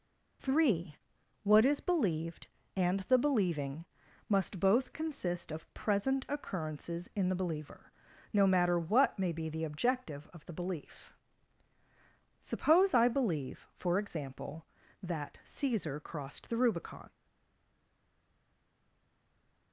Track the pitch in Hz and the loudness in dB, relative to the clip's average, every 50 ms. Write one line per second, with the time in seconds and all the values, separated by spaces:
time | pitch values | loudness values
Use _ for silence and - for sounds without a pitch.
0 | _ _ _ _ _ _ _ _ - 262 262 302 320 277 180 165 170 - - _ | _ _ _ _ _ _ _ _ -2 0 2 4 4 4 2 0 -4 -10 -14 _
1 | _ _ _ _ _ _ _ _ _ 196 214 214 220 269 294 - - - 359 330 | _ _ _ _ _ _ _ _ _ 6 6 6 8 6 2 0 0 0 2 2
2 | 254 180 160 156 160 165 - - - - _ _ _ _ _ 190 180 175 185 196 | 2 2 0 0 -4 -6 -8 -10 -20 -20 _ _ _ _ _ 0 0 0 0 -2
3 | 190 - 254 247 247 294 277 226 190 180 156 147 139 139 139 160 170 _ _ _ | 0 2 2 2 2 2 2 2 2 2 0 -2 -2 -4 -4 -8 -10 _ _ _
4 | _ - - - _ _ 208 196 - - - 170 185 190 202 262 262 - _ - | _ -20 -20 -20 _ _ 0 0 0 -2 -4 0 2 4 4 4 0 -4 _ -6
5 | 320 320 - - - 175 175 170 - - 156 160 - _ _ - - 220 202 202 | -4 -4 -4 -2 -2 -2 -2 -4 -6 -8 -8 -8 -8 _ _ -6 0 0 0 2
6 | - 262 269 269 - - 277 294 - - - 175 156 156 156 143 - - 170 170 | 2 0 -2 -2 -2 -4 -6 -6 -4 -6 -4 -4 -2 -4 -6 -6 -6 -6 -6 -6
7 | 175 - _ 208 185 180 185 175 185 175 160 151 151 - - - - - _ _ | -6 -6 _ 0 0 0 0 0 -2 -2 -2 -4 -6 -10 -16 -18 -18 -20 _ _
8 | _ - - - - - - 202 196 190 185 180 180 175 175 175 165 156 202 240 | _ -20 -20 -20 -16 -2 2 4 4 6 6 4 4 4 2 0 0 2 4 4
9 | 277 226 - - 190 175 160 160 165 160 143 160 160 151 151 - - 240 262 247 | 4 4 2 -2 -2 -2 0 -2 -4 -4 -2 -2 -4 -4 -2 0 2 2 2 0
10 | - - 143 143 147 - - 156 - - 165 170 175 185 180 147 - - - - | -6 -8 -8 -8 -10 -12 -16 -14 -12 -10 -6 -4 -4 -4 -4 -4 -6 -12 -18 -18
11 | - - - _ _ _ _ _ _ _ _ _ _ _ _ _ _ _ _ _ | -18 -18 -20 _ _ _ _ _ _ _ _ _ _ _ _ _ _ _ _ _
12 | - - _ _ _ _ _ _ - - 240 - - - 320 359 381 370 - 233 | -20 -20 _ _ _ _ _ _ -6 -6 -6 -2 4 4 6 6 6 4 4 4
13 | 233 247 233 277 254 202 165 151 135 127 147 - - _ _ - - 180 170 202 | 4 4 2 2 0 0 0 -2 -4 -6 -8 -12 -16 _ _ -4 -2 0 0 0
14 | 208 - - 160 143 135 135 - 131 131 151 160 - _ _ _ _ - - _ | -2 -4 -6 -6 -6 -6 -8 -8 -8 -8 -8 -10 -14 _ _ _ _ -20 -16 _
15 | - 160 170 151 147 - - - - - - - - 269 240 208 - 156 135 151 | -6 -6 -4 -4 -6 -8 -12 -20 -14 -10 -4 -2 0 0 0 0 -2 -4 -6 -6
16 | _ - - 156 135 135 - - - - 226 226 254 240 180 - - - - - | _ -8 -6 -6 -6 -6 -8 -12 -6 -4 -2 2 2 2 2 0 -8 -8 -12 -12
17 | - - _ _ _ _ _ _ _ _ _ _ _ _ _ _ _ _ _ _ | -14 -16 _ _ _ _ _ _ _ _ _ _ _ _ _ _ _ _ _ _
18 | _ _ _ _ _ _ _ _ _ _ _ _ _ _ _ _ _ _ _ _ | _ _ _ _ _ _ _ _ _ _ _ _ _ _ _ _ _ _ _ _
19 | _ _ _ _ _ _ _ _ _ _ _ _ _ _ | _ _ _ _ _ _ _ _ _ _ _ _ _ _